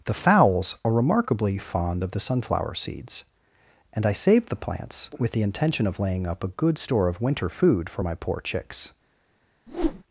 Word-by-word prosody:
The - - -2
fowls 95 -1 +5
are 115 - +1
remarkably 115 - +1
fond 85 -2 -3
of 95 - -3
the 100 - -5
sunflower 125 +2 0
seeds, - - -2 0.7
and 110 - -3
I 105 -1 +2
saved 225 - +5
the - - -3
plants - - -3
with 120 -3 -1
the 110 - -1
intention 110 +5 0
of 95 -1 -4
laying 95 -2 -2
up 85 +2 -6
a 95 -1 -5
good 160 +8 +1
store 110 -9 +2
of 90 +3 -4
winter 135 +4 -1
food 115 - +2
for - - -7
my 85 -4 -3
poor - - -5
chicks. - - -3
105 Hz, 180 wpm, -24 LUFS, 95-130 Hz, 0.7 s, fowls